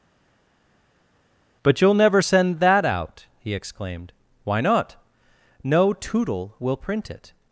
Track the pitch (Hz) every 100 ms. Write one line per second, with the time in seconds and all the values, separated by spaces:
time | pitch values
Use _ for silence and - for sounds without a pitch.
0 | _ _ _ _ _ _ _ _ _ _
1 | _ _ _ _ _ _ 143 135 190 208
2 | 214 196 - 190 180 160 180 196 160 90
3 | 80 - _ _ 110 98 - - 95 87
4 | 87 _ _ _ - 107 151 220 - -
5 | _ _ _ _ _ _ 131 156 196 208
6 | - 220 214 95 98 _ 123 135 - 214
7 | - 80 - _ _